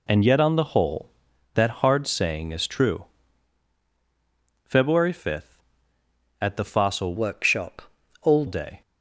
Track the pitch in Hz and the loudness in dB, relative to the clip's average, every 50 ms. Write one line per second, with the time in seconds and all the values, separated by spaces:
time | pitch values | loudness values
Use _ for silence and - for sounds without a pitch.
0 | _ - 104 104 101 120 131 143 151 156 160 160 156 - - 107 87 73 76 - | _ 2 2 4 6 4 4 4 4 2 2 0 -2 0 0 0 0 0 -2 -8
1 | - _ _ _ _ _ _ _ _ _ _ 110 113 117 113 - - 131 135 143 | -10 _ _ _ _ _ _ _ _ _ _ 0 0 0 0 0 2 2 2 2
2 | 143 - - - 98 82 78 78 80 80 80 85 - - - - 135 113 82 - | -2 -6 -4 -4 -2 -4 -4 -6 -6 -8 -6 -8 -8 -8 -2 0 0 0 0 -4
3 | - _ _ _ _ _ _ _ _ _ _ _ _ _ _ _ _ _ _ _ | -10 _ _ _ _ _ _ _ _ _ _ _ _ _ _ _ _ _ _ _
4 | _ _ _ _ _ _ _ _ _ _ _ _ _ _ - 131 131 143 160 170 | _ _ _ _ _ _ _ _ _ _ _ _ _ _ 2 2 2 4 2 2
5 | 170 180 175 - - 90 76 76 - _ _ _ _ _ _ _ _ _ _ _ | 0 0 -4 -6 -6 -6 -6 -6 -10 _ _ _ _ _ _ _ _ _ _ _
6 | _ _ _ _ _ _ _ _ 101 101 - - 101 - - 107 101 98 95 - | _ _ _ _ _ _ _ _ -6 -6 -4 -6 -8 -2 0 0 0 0 -2 -4
7 | 98 90 90 107 113 104 - _ - - - 110 87 - _ - - _ _ _ | -6 -6 -4 -4 -4 -6 -6 _ -2 -2 -2 -2 -4 -8 _ -20 -20 _ _ _
8 | _ _ _ _ - 160 151 151 147 131 - 85 73 - 95 - _ _ _ _ | _ _ _ _ 2 2 2 2 2 -2 -6 -8 -8 -8 -14 -20 _ _ _ _